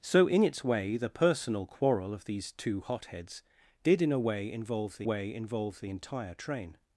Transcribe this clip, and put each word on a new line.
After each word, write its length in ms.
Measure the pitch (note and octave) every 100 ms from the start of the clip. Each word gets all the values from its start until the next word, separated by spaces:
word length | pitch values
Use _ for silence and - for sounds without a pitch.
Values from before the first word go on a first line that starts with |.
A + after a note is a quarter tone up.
So 260 | - F3+ F3+
in 160 | F#3+
its 200 | G3 -
way 340 | B2+ A2+ F#2+ A#2+
the 140 | A#2
personal 560 | - E3+ C#3+ - G#2 F#2
quarrel 440 | - C3+ A2 F#2
of 140 | G#2
these 260 | - G2+ -
two 280 | - A#2+ G2
hotheads 640 | - B2 - F2+ F2 - _ _ _ _
did 180 | D#3 F3
in 100 | D#3+
a 80 | C3+
way 320 | A2+ G#2 G2+
involve 460 | A2+ A2 A2 G#2+ -
the 100 |
way 320 | G#2+ G#2 G2
involve 460 | A2+ A2 A2+ G#2+ F#2
the 100 | G2
entire 460 | F#2+ - C3+ G2
train. 420 | E2+ - C3+ E2+ E2 _